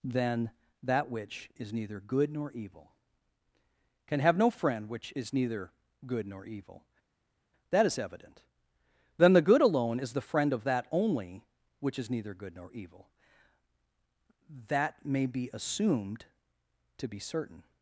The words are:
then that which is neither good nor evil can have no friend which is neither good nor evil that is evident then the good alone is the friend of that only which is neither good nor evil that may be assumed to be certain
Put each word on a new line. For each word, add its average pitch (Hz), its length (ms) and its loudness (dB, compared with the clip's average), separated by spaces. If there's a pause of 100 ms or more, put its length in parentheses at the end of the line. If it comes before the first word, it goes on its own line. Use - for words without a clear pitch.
then 120 480 0 (300)
that 131 280 0
which 110 460 -10
is 107 160 -10
neither 107 280 -6
good 131 320 0
nor 147 200 -8
evil 92 400 -14 (1160)
can 147 120 0
have 165 160 4
no 220 140 4
friend 113 400 -2
which 113 240 -10
is 123 200 -6
neither 113 380 -2 (360)
good 117 200 -4
nor 98 180 -12
evil 98 400 -16 (840)
that 208 160 6
is - 120 0
evident - 460 -12 (760)
then 180 160 10
the 175 80 10
good 208 200 6
alone 127 400 4
is 127 160 -6
the 139 80 -2
friend 147 320 2
of 107 100 -6
that 127 260 0
only 127 560 -2 (340)
which 139 180 -4
is 117 120 -8
neither 107 240 -4
good 90 220 -14
nor 90 160 -16
evil 92 380 -16 (1600)
that 147 360 -2
may 135 220 0
be 127 260 -4
assumed 113 760 -2 (720)
to 127 100 -8
be 104 120 -12
certain - 440 -10 (180)